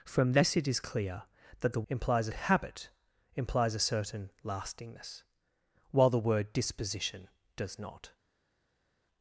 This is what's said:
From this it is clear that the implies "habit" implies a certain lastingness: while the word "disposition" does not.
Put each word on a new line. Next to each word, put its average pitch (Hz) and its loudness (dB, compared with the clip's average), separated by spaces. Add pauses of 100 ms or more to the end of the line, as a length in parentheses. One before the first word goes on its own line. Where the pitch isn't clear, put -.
From 127 4
this 139 6
it 143 2
is 127 0
clear 98 -6 (360)
that 120 0
the 107 -2
implies 117 0
"habit" - 0 (460)
implies 117 0
a 110 -4
certain 104 -2 (120)
lastingness: 107 -10 (680)
while 131 6
the 120 4
word 107 2
"disposition" 98 -6 (260)
does - -6
not. - -12 (1080)